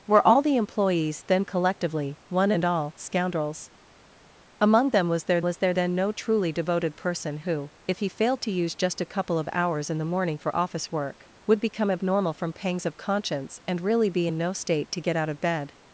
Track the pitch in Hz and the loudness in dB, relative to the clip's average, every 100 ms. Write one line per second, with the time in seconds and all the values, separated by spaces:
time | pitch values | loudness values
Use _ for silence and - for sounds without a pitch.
0 | - 208 - 247 294 262 208 - 196 175 | 6 6 8 6 4 2 0 0 2 2
1 | 156 151 - 185 196 180 180 196 170 156 | 0 -4 0 0 2 0 0 0 -2 -2
2 | 143 147 - 180 196 175 175 170 147 - | -4 -8 -4 0 2 2 2 0 -4 -8
3 | - 180 180 170 151 156 - - - - | -4 -2 -2 -2 -4 -6 -16 -20 -20 -20
4 | - - - - - - 214 220 269 214 | -20 -20 -20 -20 -20 2 6 6 6 2
5 | 175 170 - 175 175 170 185 180 180 180 | 4 0 2 2 2 0 0 2 0 0
6 | 196 214 - 220 175 160 165 170 165 - | -2 -2 0 2 2 -2 0 0 -2 -2
7 | 180 175 160 147 180 156 143 - - 180 | -4 -4 -6 -6 -4 -4 -4 -10 -6 -4
8 | 196 - 226 262 - 185 170 - 180 - | -4 0 0 0 -2 -2 -2 -2 -4 -2
9 | 180 202 - 165 151 - 175 151 147 160 | -6 -4 -2 -2 -2 -2 -2 -2 -2 -4
10 | 160 185 175 151 156 - 175 165 - 156 | -2 -2 -2 -2 -2 -2 -2 -4 -6 -4
11 | 139 - - - - 214 220 - 202 180 | -6 -8 -20 -10 0 2 2 -2 -2 0
12 | 185 196 185 160 170 - 185 180 170 - | 0 0 0 -2 -8 -4 -4 -2 -4 -6
13 | - 202 - 143 135 - - 175 185 233 | -4 -4 -2 -6 -6 -10 -6 -4 0 2
14 | 214 175 170 160 170 190 - 156 - 175 | 2 0 0 0 -2 -4 -2 -2 -2 -4
15 | 160 160 156 151 175 165 143 - - | -2 -2 -2 -2 -2 -2 -6 -14 -20